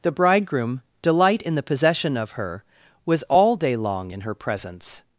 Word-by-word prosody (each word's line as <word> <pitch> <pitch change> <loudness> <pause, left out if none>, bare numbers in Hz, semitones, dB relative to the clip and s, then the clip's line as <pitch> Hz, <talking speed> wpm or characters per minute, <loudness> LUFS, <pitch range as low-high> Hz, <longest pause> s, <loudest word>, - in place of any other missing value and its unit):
The 170 - +1
bridegroom, 180 - +1 0.2
delight 185 +6 +4
in 165 -5 -3
the 140 - -2
possession 160 -1 +1
of 110 -2 -6
her, 95 -2 -9 0.4
was 165 -1 +1
all 205 +6 +5
day 130 - -1
long 100 -5 -5
in 95 +2 -12
her 105 0 -7
presence. 90 -5 -9
140 Hz, 175 wpm, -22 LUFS, 105-170 Hz, 0.4 s, all